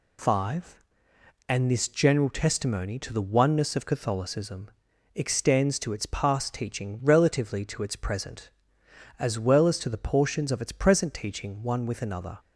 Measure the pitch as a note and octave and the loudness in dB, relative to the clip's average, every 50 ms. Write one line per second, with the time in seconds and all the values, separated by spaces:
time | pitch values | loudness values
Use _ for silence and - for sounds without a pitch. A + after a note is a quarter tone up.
0 | _ _ _ - - - G#2+ G2 F#2+ G#2 C3+ F3 - - - _ _ _ _ _ | _ _ _ -4 0 0 2 2 0 -2 -4 -6 -8 -10 -20 _ _ _ _ _
1 | _ _ _ _ _ - _ _ _ - B2+ B2+ B2+ B2+ B2+ A2+ - - _ - | _ _ _ _ _ -20 _ _ _ -2 0 2 2 2 2 0 0 -4 _ 2
2 | - C#3 C#3+ D3 C#3+ C3 - - - D#3+ - - - C3 G#2+ F#2 F2+ G2 A2 C3 | 4 4 4 4 2 0 0 0 0 0 0 0 -2 -2 -2 -2 -4 -4 -6 -8
3 | - - A2+ A2 G2 G2 G#2 A#2 B2+ D3 D#3 D3+ D3 - - C#3+ - - D3 - | -8 -4 -4 -4 -2 2 4 4 4 6 4 2 0 0 -2 -6 -2 -2 -4 -4
4 | - A#2 G2+ F#2+ F#2 - - A2 G2+ - G2 F#2 G#2+ - _ _ _ _ _ _ | -2 -4 -4 -4 -4 -6 -8 -8 -8 -8 -10 -14 -14 -16 _ _ _ _ _ _
5 | _ _ _ - C3+ - - - - D#3 C3+ C3 C#3 C#3+ C#3 - - A#2 G#2 G#2+ | _ _ _ -8 -6 -4 -4 0 2 4 4 4 2 0 -2 -4 -6 -6 -6 -6
6 | - - - - - C#3+ C#3 C3+ - - - - A#2 G2 - - G2+ G2+ G2+ A2+ | -6 -8 -4 0 0 0 0 0 -4 -8 -8 -8 -8 -8 -8 -10 -10 -8 -8 0
7 | B2+ C#3+ D3+ D#3+ E3+ D#3+ - - A2+ - - G2+ G2+ - - - G#2 G2+ - - | 4 6 6 8 6 4 2 0 -4 -4 -4 -6 -6 -8 -6 -8 -6 -8 -8 -8
8 | - - G#2 G2 - F#2 - - - - _ _ _ _ _ _ _ _ - - | -6 -4 -4 -4 -6 -10 -14 -16 -20 -20 _ _ _ _ _ _ _ _ -20 -20
9 | - - - _ C3+ B2 A2 A2+ A2 B2 C3+ D3 D#3+ E3+ E3 - - B2+ A2+ - | -20 -20 -10 _ -4 -4 -4 0 4 6 6 6 6 4 2 0 -4 -4 -6 -4
10 | - - - C#3 C#3+ C3+ - D#3 D3 C3+ C3+ - A#2+ - - _ - F#3+ G3 F#3 | -4 0 2 2 2 2 0 -4 -2 -2 -4 -4 -4 -10 -6 _ 4 4 4 4
11 | - D3 - - - G#2 - - - G2+ G2 G#2 A2+ A#2+ A#2+ B2 A#2+ A#2 A#2+ - | 2 -4 -6 -8 -8 -8 -8 -8 -10 -10 -10 -8 -4 -4 -2 -2 -2 -4 -4 -4
12 | A#2+ G#2+ F#2+ F2 F2+ F2+ F2+ - _ _ _ | -4 -6 -6 -6 -8 -10 -12 -14 _ _ _